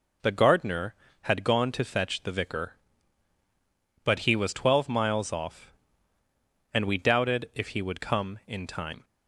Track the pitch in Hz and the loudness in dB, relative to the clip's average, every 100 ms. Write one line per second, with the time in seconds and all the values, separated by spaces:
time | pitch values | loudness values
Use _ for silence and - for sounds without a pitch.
0 | _ _ 113 98 113 175 107 85 98 _ | _ _ -4 6 6 6 2 -4 -6 _
1 | _ _ - 101 98 117 123 127 127 104 | _ _ -2 0 2 2 0 -2 -4 -2
2 | 92 - - 92 87 80 90 _ _ _ | -2 -4 -4 -4 -4 -6 -8 _ _ _
3 | _ _ _ _ _ _ _ _ _ _ | _ _ _ _ _ _ _ _ _ _
4 | - 104 - 113 98 - 127 139 135 117 | 0 2 2 2 0 0 2 4 2 0
5 | 110 107 104 85 80 - - _ _ _ | 2 0 -2 -6 -6 -10 -20 _ _ _
6 | _ _ _ _ _ _ _ 113 101 98 | _ _ _ _ _ _ _ -4 -2 0
7 | 117 120 123 123 - - - 104 92 90 | 2 2 2 -2 -6 -10 -6 -6 -6 -6
8 | - 110 98 101 - 101 90 - 80 - | -2 -2 -2 -10 -12 -10 -8 -8 -8 -10
9 | _ _ | _ _